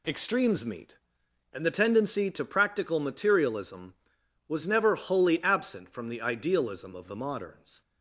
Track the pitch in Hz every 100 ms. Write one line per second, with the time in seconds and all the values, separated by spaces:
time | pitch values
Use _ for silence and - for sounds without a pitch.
0 | - 147 - 247 247 180 120 90 - -
1 | _ _ _ _ _ 131 165 160 226 226
2 | 202 202 196 - 131 190 202 208 185 160
3 | 143 - 208 202 135 110 95 92 90 _
4 | _ _ _ _ _ 151 160 220 214 165
5 | - 190 180 160 180 190 - 95 90 -
6 | 117 117 117 117 151 185 120 95 92 92
7 | 90 101 139 131 85 - - - _ _